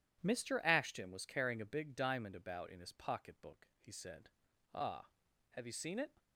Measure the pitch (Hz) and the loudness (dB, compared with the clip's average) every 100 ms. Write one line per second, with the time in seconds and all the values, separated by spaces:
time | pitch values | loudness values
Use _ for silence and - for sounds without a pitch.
0 | _ _ 170 240 - 262 160 160 - - | _ _ 2 2 2 2 8 8 6 -4
1 | 92 95 - 147 127 113 107 147 156 131 | -6 -6 -2 2 2 0 0 -2 -2 0
2 | 131 131 104 95 92 87 82 90 87 - | 2 2 0 -6 -6 -4 -6 -8 -12 -8
3 | - 117 - 82 76 71 - _ - - | -2 -2 -4 -12 -14 -14 -20 _ -14 -10
4 | - 78 - _ _ _ _ - 123 73 | -10 -10 -16 _ _ _ _ -2 -2 -2
5 | - _ _ _ _ - 120 - 160 202 | -10 _ _ _ _ -8 -6 -4 -2 -2
6 | 302 _ _ | -4 _ _